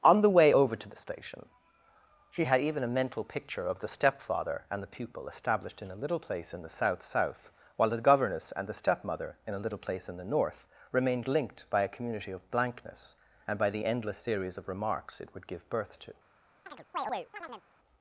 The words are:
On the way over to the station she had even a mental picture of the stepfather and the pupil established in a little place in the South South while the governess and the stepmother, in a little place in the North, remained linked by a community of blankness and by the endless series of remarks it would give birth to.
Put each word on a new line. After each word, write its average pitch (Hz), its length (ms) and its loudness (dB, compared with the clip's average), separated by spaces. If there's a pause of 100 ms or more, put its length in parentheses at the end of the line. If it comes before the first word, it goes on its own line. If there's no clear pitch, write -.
On 220 180 10
the 208 100 6
way 165 200 10
over 131 280 6
to - 100 -12
the - 80 -14
station - 540 -12 (800)
she 165 140 -2
had 131 160 6
even 147 240 0
a 120 100 -2
mental 127 300 -2
picture - 420 -6
of 92 120 -2
the 107 80 -6
stepfather 87 840 0
and 101 100 -4
the - 140 -14
pupil 76 320 -10
established 101 540 -4
in 95 100 -10
a 92 40 -10
little 147 260 -4
place 87 320 -6
in 90 80 -10
the 80 80 -12
South 98 340 -2
South - 480 -2 (240)
while 110 140 4
the 117 120 -2
governess 123 520 4
and 98 160 -4
the 104 60 -8
stepmother, 87 720 -2
in 107 80 -6
a 98 40 -6
little 104 200 -6
place 92 300 -6
in 90 80 -10
the 90 80 -10
North, 110 420 -2 (260)
remained 127 340 0
linked 135 420 -4
by 101 140 2
a 98 60 0
community 113 420 -8
of 95 220 -12
blankness - 640 -4 (320)
and 104 100 -4
by 104 120 2
the 107 140 -4
endless 110 340 -2
series 95 380 -4
of 92 120 -10
remarks 98 520 -6
it - 140 -14
would 92 140 -16
give 87 200 -12
birth 110 300 -6
to. - 160 -18 (1900)